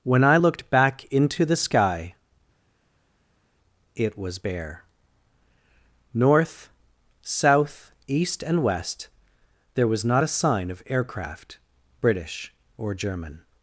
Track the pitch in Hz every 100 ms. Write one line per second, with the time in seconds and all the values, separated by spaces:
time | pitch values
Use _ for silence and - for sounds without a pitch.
0 | 127 127 135 165 170 160 - 131 135 131
1 | - 135 143 - 156 160 - 123 98 85
2 | 87 _ _ _ _ _ _ _ _ _
3 | _ _ _ _ _ _ _ _ _ -
4 | 110 104 95 90 101 90 78 80 _ _
5 | _ _ _ _ _ _ _ _ _ _
6 | _ 117 127 151 165 - - _ _ _
7 | _ _ - - 147 143 147 - - _
8 | - 143 175 - 151 170 123 90 - -
9 | - _ _ _ _ _ _ - 117 110
10 | 113 127 156 - 160 107 90 92 - 131
11 | 123 - 85 80 - - _ _ _ _
12 | 120 95 78 - - _ _ - 110 95
13 | 101 92 78 78 _ _